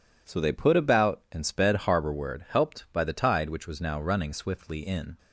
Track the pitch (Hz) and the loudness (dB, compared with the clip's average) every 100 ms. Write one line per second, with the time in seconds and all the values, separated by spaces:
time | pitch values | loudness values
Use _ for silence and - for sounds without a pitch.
0 | _ _ - 90 76 71 143 170 147 113 | _ _ -8 0 0 2 4 4 4 4
1 | 107 - _ 82 76 - 98 104 - 85 | 4 0 _ -8 -6 2 2 2 2 2
2 | 76 73 69 64 - 123 156 - - 85 | 2 -4 -6 -8 -2 0 0 -4 -8 -4
3 | 80 80 131 92 78 78 - 78 82 76 | -2 0 0 0 -2 -6 -8 -6 -4 -4
4 | 80 101 76 - - 92 - 78 87 90 | -2 -2 -4 -6 -6 -8 -8 -10 -4 -6
5 | 73 80 _ | -6 -14 _